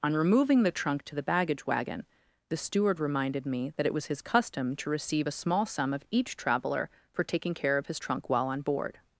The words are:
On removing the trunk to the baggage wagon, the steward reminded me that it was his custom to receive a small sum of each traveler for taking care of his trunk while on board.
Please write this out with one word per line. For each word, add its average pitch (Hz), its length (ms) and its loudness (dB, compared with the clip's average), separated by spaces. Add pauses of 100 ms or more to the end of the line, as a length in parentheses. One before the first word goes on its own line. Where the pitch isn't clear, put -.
On 151 120 2
removing 240 480 6
the 185 80 4
trunk 143 320 -2
to - 120 -14
the 143 60 -2
baggage 165 460 0
wagon, 120 400 -2 (420)
the 160 80 -2
steward 196 420 0
reminded 139 460 0
me 131 300 -2
that 147 100 0
it - 80 2
was 151 140 -4
his 143 160 -6
custom 139 540 0
to - 120 -6
receive 151 380 -2
a 147 60 -2
small 185 340 0
sum 139 260 -2
of 139 180 -4
each 247 280 -2
traveler 127 520 0 (220)
for - 120 -2
taking 170 320 -2
care 139 220 0
of 143 100 -4
his 156 100 -6
trunk - 320 -4
while 127 200 2
on 135 120 -4
board. - 400 -4 (200)